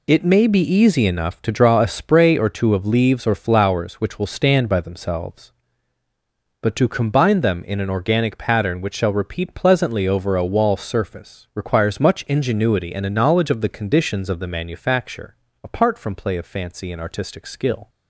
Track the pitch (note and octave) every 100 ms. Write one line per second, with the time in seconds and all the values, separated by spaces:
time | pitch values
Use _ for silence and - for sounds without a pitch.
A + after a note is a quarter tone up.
0 | - E3 F3 F#3+ A#3 G3+ D3+ F#3 A3+ D3+
1 | G2+ F2 E2 - - G#2+ A#2+ A2+ A2+ -
2 | - D#3+ E3 D#3+ G#2+ - A#2 G2+ G2+ A#2+
3 | B2+ B2+ - G#2 - A2 G2 F2+ E2+ -
4 | G#2+ - G#2 - C#3 C#3 A#2 F#2 F2 F2+
5 | - E2+ F#2 - - _ _ _ _ _
6 | _ _ _ _ _ _ A2+ - B2 -
7 | A2+ B2+ F3+ G3+ A#2 F2 - G2+ F#2+ F#2+
8 | F2+ A2 A2+ - - A2+ G2 F2+ G2 -
9 | G#2+ G2+ G2 - F3+ - F3+ F#3 D3 A2+
10 | F#2+ G2 F#2+ F#2 F2+ G#2 G#2+ G2 - A#2
11 | G2+ - - - _ - - A#2+ G#2 -
12 | D3+ - - C#3+ B2+ G#2+ A2+ G2+ E2+ F#2+
13 | G2 G#2+ B2 F3+ D#3+ A#2 A#2+ - G#2 D3
14 | - G2+ F#2 F2 F2+ E2+ E2 E2 - B2+
15 | - - - _ _ _ - - A#3 -
16 | A2 G2 G#2 F2+ - G2 F2 - F2+ E2
17 | E2 - F#2 - - - C3+ G#2+ - _